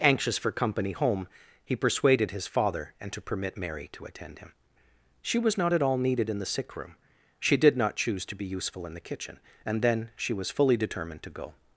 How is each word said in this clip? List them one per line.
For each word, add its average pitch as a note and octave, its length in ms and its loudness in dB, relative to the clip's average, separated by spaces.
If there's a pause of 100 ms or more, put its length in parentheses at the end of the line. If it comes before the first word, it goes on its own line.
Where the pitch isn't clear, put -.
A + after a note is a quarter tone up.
Anxious C3+ 380 2
for A2+ 120 0
company G2 420 -2
home, G2+ 340 0 (360)
he C3+ 120 -2
persuaded B2 560 2
his G2 160 -8
father F2+ 520 0
and G#2 140 -8
to - 80 -10
permit F#2+ 380 -6
Mary D#2 340 -8
to - 140 -14
attend D#2 340 -14
him. - 140 -18 (680)
She - 160 -2
was A3+ 200 2
not F3 160 2
at E3 100 4
all C3+ 160 2
needed B2+ 320 2
in G2+ 80 -2
the G2 80 -4
sick - 300 -6
room; D2 180 -10 (460)
she - 160 4
did C3+ 200 8
not A2 200 0
choose G2 300 -2
to G#2+ 100 -10
be G2+ 80 -6
useful F#2 420 -6
in E2 80 -8
the F2 140 -12
kitchen, - 320 -10 (260)
and A2 160 0
then A2+ 320 2
she - 180 -4
was G2 200 -4
fully C3+ 240 6
determined E2+ 480 -4
to - 60 -10
go. D2+ 240 -10 (240)